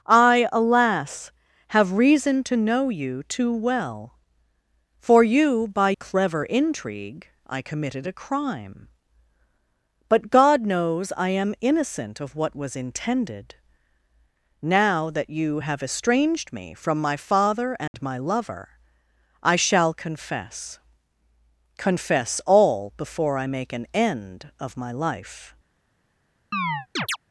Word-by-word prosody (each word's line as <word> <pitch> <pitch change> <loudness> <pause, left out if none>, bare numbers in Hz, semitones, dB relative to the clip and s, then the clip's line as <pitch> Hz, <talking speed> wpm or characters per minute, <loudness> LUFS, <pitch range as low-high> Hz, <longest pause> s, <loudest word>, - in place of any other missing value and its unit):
"I, 240 +1 +7
alas! 230 - +2 0.4
have 210 -4 +3
reason 265 +3 +4
to 250 - -1
know 235 +5 +1
you 135 - -6
too 240 +8 -2
well. 220 - -4 0.8
For 235 0 +7
you 240 -1 +3
by 195 -1 +2
clever 190 -6 -1
intrigue 120 - -3 0.2
I 135 +1 -6
committed 140 0 -7
a 185 - -9
crime; 265 - -7 1.2
but 220 -1 +2
God 270 -1 +7
knows 175 -1 -2
I 180 +1 -2
am 195 +2 -1
innocent 250 - -2
of 145 -1 -11
what 155 -2 -4
was 140 -2 -8
intended. 130 - -5 1.0
Now 180 -1 +2
that 150 -2 -4
you 155 0 -3
have 150 -2 -5
estranged 270 - 0
me 90 -3 -12
from 155 - -3
my 145 -1 -1
father 210 - +1
and 150 - -9
my 135 -1 -6
lover, 195 - -5 0.7
I 170 +1 +4
shall 170 -2 +4
confess 160 -2 -9 1.0
confess 165 - -1
all 185 - +5
before 150 -2 -3
I 130 - -4
make 130 -1 -6
an 120 -1 -7
end 145 - -2
of 135 -2 -10
my 125 -1 -8
life." 150 - -7
185 Hz, 115 wpm, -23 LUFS, 140-230 Hz, 1.2 s, I